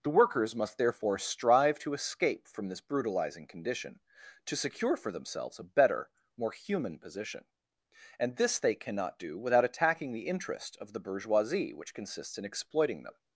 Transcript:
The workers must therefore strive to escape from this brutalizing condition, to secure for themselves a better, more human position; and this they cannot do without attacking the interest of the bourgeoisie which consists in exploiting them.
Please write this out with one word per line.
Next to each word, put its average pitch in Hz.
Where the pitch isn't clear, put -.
The 147
workers 147
must 110
therefore 107
strive 135
to 147
escape -
from 101
this 92
brutalizing 90
condition, -
to -
secure 233
for 110
themselves 65
a -
better, 98
more 113
human 123
position; 92
and 123
this -
they 120
cannot 101
do 82
without 120
attacking 160
the 113
interest -
of 104
the 110
bourgeoisie 107
which -
consists -
in 98
exploiting 110
them. -